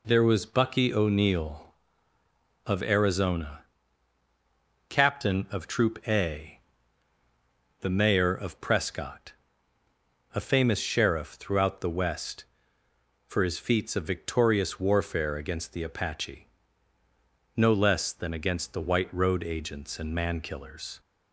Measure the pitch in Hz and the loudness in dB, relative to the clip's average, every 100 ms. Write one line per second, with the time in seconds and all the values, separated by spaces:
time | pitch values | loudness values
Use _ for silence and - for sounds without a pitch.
0 | 110 117 117 110 - 131 117 - 127 107 | 4 4 6 4 2 2 2 2 2 2
1 | 107 101 101 90 76 73 - _ _ _ | 2 4 4 2 -2 -10 -18 _ _ _
2 | _ _ _ _ _ _ - 95 - 104 | _ _ _ _ _ _ -4 -2 2 2
3 | 104 90 92 87 76 73 _ _ _ _ | 2 2 0 0 -4 -12 _ _ _ _
4 | _ _ _ _ _ _ _ _ _ - | _ _ _ _ _ _ _ _ _ 2
5 | 143 - 104 95 92 98 - - 113 113 | 2 2 0 0 -2 -8 -6 0 0 0
6 | - 107 85 73 76 - _ _ _ _ | -2 0 0 -6 -14 -20 _ _ _ _
7 | _ _ _ _ _ _ _ _ 95 95 | _ _ _ _ _ _ _ _ -4 2
8 | 107 95 90 92 95 - - 107 - - | 4 4 2 0 -8 -12 0 0 0 -8
9 | 73 - - _ _ _ _ _ _ _ | -10 -14 -20 _ _ _ _ _ _ _
10 | _ _ _ 110 - 135 127 104 - - | _ _ _ -8 0 2 4 0 -2 2
11 | 107 82 78 - - 98 95 - 90 85 | 2 2 -6 -16 -2 2 2 0 -4 -2
12 | 87 76 - - - _ _ _ _ _ | -2 -4 -10 -14 -20 _ _ _ _ _
13 | _ _ _ 110 90 82 - 113 - 101 | _ _ _ 0 0 -2 -2 -2 0 -6
14 | 82 90 - - 117 104 90 - 95 101 | -4 -6 -2 2 4 2 -2 -4 2 2
15 | - 82 76 73 78 85 - - 80 - | 0 -4 -4 -4 -6 -6 -8 -8 -8 -6
16 | 87 73 - 65 _ _ _ _ _ _ | -6 -6 -10 -12 _ _ _ _ _ _
17 | _ _ _ _ _ - 113 104 101 90 | _ _ _ _ _ 2 4 6 4 2
18 | - - 85 82 87 87 - 90 82 90 | -2 -8 -8 -4 -2 -2 -4 -6 0 0
19 | 92 90 92 92 85 80 78 73 71 - | 0 0 0 0 -2 -6 -6 -12 -12 -8
20 | 80 82 85 85 - 73 67 - - - | -4 -2 -2 -4 -6 -10 -12 -14 -16 -16
21 | _ _ _ | _ _ _